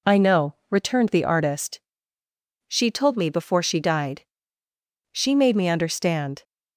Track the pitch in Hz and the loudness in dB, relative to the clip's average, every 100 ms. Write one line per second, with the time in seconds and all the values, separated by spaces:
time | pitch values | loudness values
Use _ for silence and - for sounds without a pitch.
0 | - 202 190 180 147 _ _ 196 - 254 | 2 4 4 2 0 _ _ -2 0 0
1 | 220 175 - 165 151 143 - - _ _ | 2 2 0 0 -2 -4 -10 -12 _ _
2 | _ _ _ _ _ _ _ - 233 - | _ _ _ _ _ _ _ -2 -2 0
3 | 285 240 165 165 - 175 165 170 165 156 | 0 0 -2 -4 -2 -2 0 -2 0 -2
4 | 143 139 _ _ _ _ _ _ _ _ | -4 -8 _ _ _ _ _ _ _ _
5 | _ - 269 277 262 208 180 165 165 - | _ -4 0 4 4 2 0 0 -2 -2
6 | 180 160 143 139 _ _ _ | -2 -2 -6 -10 _ _ _